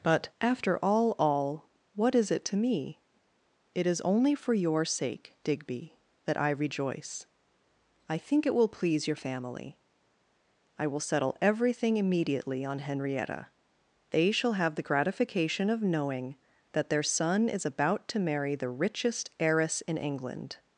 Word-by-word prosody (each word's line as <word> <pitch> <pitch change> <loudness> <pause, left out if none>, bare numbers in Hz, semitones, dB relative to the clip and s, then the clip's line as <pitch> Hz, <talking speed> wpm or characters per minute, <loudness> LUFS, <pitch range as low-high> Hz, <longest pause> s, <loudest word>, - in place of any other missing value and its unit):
But, 160 -2 +3
after 230 -6 +2
all 220 +4 +3
all, 145 0 +1 0.3
what 240 +5 +3
is 230 -4 +4
it - - 0
to 195 - -1
me! 235 +3 -1 0.8
It 180 -1 0
is 175 -1 +1
only 235 +11 +4
for 255 -4 0
your 165 -6 +2
sake, 155 -5 -3
Digby, 150 +1 -4 0.3
that 155 - -1
I 145 - +2
rejoice. 140 -2 -4 0.8
I 160 - -1
think 295 - +1
it 265 - +2
will 230 -2 +6
please 160 -7 -1
your 155 - 0
family. 130 -4 -8 1.0
I 150 - 0
will 145 0 -3
settle 145 -4 0
everything 230 +2 +3
immediately 145 -9 0
on 140 0 -4
Henrietta. 140 -1 -4 0.6
They 170 +5 +4
shall 235 +1 +2
have 165 -6 0
the - - -3
gratification 185 - +1
of 225 -1 0
knowing 140 -7 -2 0.4
that 155 -1 -1
their 150 -1 +2
son 175 +9 +3
is 200 -6 -3
about 150 +7 0
to 220 - -2
marry 145 -5 0
the 130 -3 -4
richest 215 - -2
heiress 160 0 +3
in 165 -2 -4
England. 140 -4 -6
160 Hz, 150 wpm, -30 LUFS, 145-210 Hz, 1.0 s, will